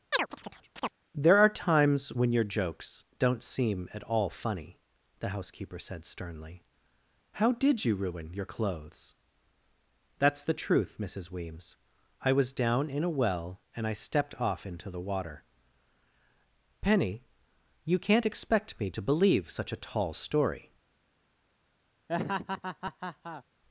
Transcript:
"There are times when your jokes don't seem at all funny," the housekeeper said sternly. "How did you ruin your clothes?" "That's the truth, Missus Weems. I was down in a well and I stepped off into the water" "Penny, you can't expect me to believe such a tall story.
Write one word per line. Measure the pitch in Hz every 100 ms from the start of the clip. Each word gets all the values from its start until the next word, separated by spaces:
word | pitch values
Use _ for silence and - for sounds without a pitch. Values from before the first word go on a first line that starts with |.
| _ 539 - - - - _ - - _ _
"There | 151 151 202
are | 208
times | 208 - 156 147 143 -
when | 117 123
your | 117
jokes | 107 107 90 - - - _ _
don't | 127 120
seem | - - 120 92 87
at | 107
all | - 113 92
funny," | - 113 98 76 - _ _ _ _
the | 101
housekeeper | 98 92 - 95 87
said | - 87
sternly. | - - 90 80 78 87 _ _ _ _ _ _ _
"How | - 226
did | 240 277 233
you | 120
ruin | 98 95 85 80
your | 92
clothes?" | 95 - 107 82 76 - - _ _ _ _ _ _ _ _ _ _ _
"That's | 143 -
the | -
truth, | 160 - 160 92 -
Missus | 98 98 85
Weems. | 90 82 80 - - _ _ _ _
I | 131
was | 135 127
down | - 117 120 151
in | 139
a | 175
well | 147 110 90 85 92 _ -
and | 110
I |
stepped | 107 - 147 - -
off | 113 90
into | 101 85 98
the | 87
water" | 95 98 85 73 _ _ _ _ _ _ _ _ _ _ _ _ _ _
"Penny, | 196 208 104 107 _ _ _ _ _ _
you | - 175
can't | - 220 226
expect | - - 214 - -
me | 101
to | -
believe | 101 156 196 120 87
such | - 110
a | 107
tall | - 110 90
story. | 78 - 151 123 69 - _ _ _ _ _ _ _ _ _ _ _ _ _ _ 170 190 196 143 190 185 - 190 _ 180 156 170 156 _ _ _